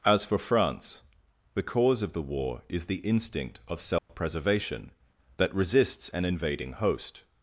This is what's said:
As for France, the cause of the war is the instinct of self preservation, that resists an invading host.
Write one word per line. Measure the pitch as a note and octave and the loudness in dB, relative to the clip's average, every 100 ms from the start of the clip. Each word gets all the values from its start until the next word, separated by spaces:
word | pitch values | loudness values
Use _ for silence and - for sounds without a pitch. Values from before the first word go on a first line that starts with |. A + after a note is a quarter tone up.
As | G#2 G#2 | 4 4
for | - G#2 | 2 -2
France, | - A#2 E2+ B1 - - _ _ _ _ _ | 2 2 2 -2 -10 -12 _ _ _ _ _
the | - | -6
cause | F2+ B2 B2+ B2 | -2 2 4 2
of | G2 | -2
the | E2 | -4
war | C#2 C#2 C2 A#1+ - | -4 -4 -4 -6 -6
is | F2 E2 | -4 -2
the | F#2 | -4
instinct | G#2 A2+ - D#2+ B1 - - | 2 2 2 -4 -6 -12 -10
of | E2 | -6
self | - F2 _ | -2 -2 _
preservation, | - E2 D#2 D#2 G#2 - A1+ G1+ _ _ _ _ - | -6 -4 -2 0 0 -2 -8 -10 _ _ _ _ 0
that | F#2 | 0
resists | F#2+ F2+ B2+ B2 - - | 2 4 6 4 0 -4
an | F2 | -2
invading | F2+ F2 D#2 C#2+ C2 | -2 0 -2 -4 -8
host. | - G#2 C#2+ - - _ _ | -2 0 0 -6 -16 _ _